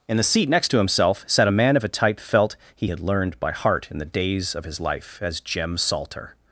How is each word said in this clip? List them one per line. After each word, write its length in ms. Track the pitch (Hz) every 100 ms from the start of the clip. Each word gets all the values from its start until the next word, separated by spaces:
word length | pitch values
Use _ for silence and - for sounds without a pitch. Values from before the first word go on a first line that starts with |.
| -
In 80 | 113
the 60 |
seat 260 | 110 226 151
next 180 | 170 -
to 80 | 117
himself 460 | 98 - 90 98
sat 220 | - - 101
a 40 |
man 280 | 101 123 143
of 60 |
a 60 | 104
type 300 | - 107 104
felt 360 | - 110 107 - -
he 120 | _ 107
had 140 | 82
learned 380 | 85 98 92 -
by 120 | 78
heart 360 | - - 90 -
in 60 | 76
the 80 | 78
days 500 | 98 92 95 90 82
of 80 |
his 160 | 78 78
life 380 | 80 71 - -
as 200 | 92 78
Jem 340 | - 90 82 87
Salter. 640 | - 78 71 - - - _